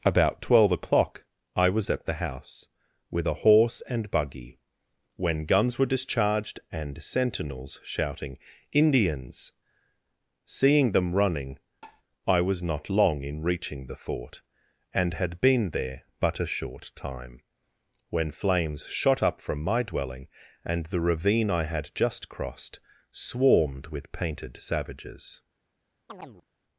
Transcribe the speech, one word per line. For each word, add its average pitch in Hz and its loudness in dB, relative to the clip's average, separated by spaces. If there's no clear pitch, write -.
About 87 4
twelve 110 6
o'clock - 0
I 90 4
was 101 0
at - -2
the 80 -2
house, 73 -6
with 82 0
a 78 -2
horse 110 6
and 117 -2
buggy, 69 -4
when 80 0
guns 104 2
were 135 2
discharged 107 -2
and 73 -6
sentinels 71 -4
shouting 71 -4
"Indians." 104 2
Seeing 139 4
them 90 2
running, 78 0
I 90 4
was 90 0
not 80 -4
long 90 2
in 76 -6
reaching 80 -2
the 65 -10
fort, 62 -8
and 90 2
had 87 -4
been 123 2
there 65 -6
but 82 -2
a 82 -2
short - -8
time, 62 -10
when 80 -2
flames 85 -2
shot - 0
up - 0
from 73 -4
my 107 0
dwelling 69 -6
and 85 -2
the 87 -2
ravine 98 2
I 85 2
had 78 -4
just - -2
crossed - -10
swarmed 85 2
with 73 -8
painted 78 -6
savages. - -8